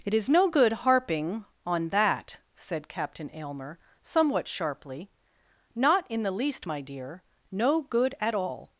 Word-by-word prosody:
"It 205 +2 -1
is 220 -2 +1
no 350 +7 +6
good 260 -9 +5
harping 225 -6 +1 0.2
on 170 -2 -1
that," 205 +3 +1 0.2
said - - -7
Captain 155 -3 -7
Aylmer, 145 0 -10 0.2
somewhat 320 -3 +1
sharply. 150 +1 -6 0.6
"Not 310 +10 +4
in 225 -1 -3
the 195 - 0
least, 250 - -3
my 150 -3 -4
dear; 140 +5 -11 0.3
no 250 +11 +2
good 260 -2 0
at 220 +1 0
all. 185 -3 -4
205 Hz, 150 wpm, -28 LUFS, 160-260 Hz, 0.6 s, no